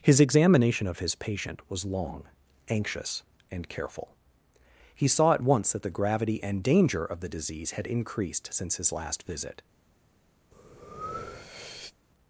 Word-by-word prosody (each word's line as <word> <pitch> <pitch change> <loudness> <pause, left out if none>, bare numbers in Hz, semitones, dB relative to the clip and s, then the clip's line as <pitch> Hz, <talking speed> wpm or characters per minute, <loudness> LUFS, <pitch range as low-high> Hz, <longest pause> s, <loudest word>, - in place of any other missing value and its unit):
His 145 -2 +8
examination 145 - +6
of 90 - -6
his 85 -3 -1
patient 100 -5 -7
was 95 0 -5
long, 95 -6 -6 0.5
anxious, 105 -2 -3 0.3
and 85 -4 -9
careful. - - -9 0.8
He 140 - +1
saw 155 +5 +6
at 125 - -2
once 130 -6 +4
that 110 - -7
the 100 - -5
gravity 110 +4 -1
and 100 -1 -4
danger 140 - +4
of 85 - -8
the - - -8
disease 80 0 -6
had 105 - -7
increased 120 -2 -4
since - - -2
his - - +3
last - - -5
visit. - - -9
110 Hz, 135 wpm, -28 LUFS, 95-135 Hz, 0.8 s, His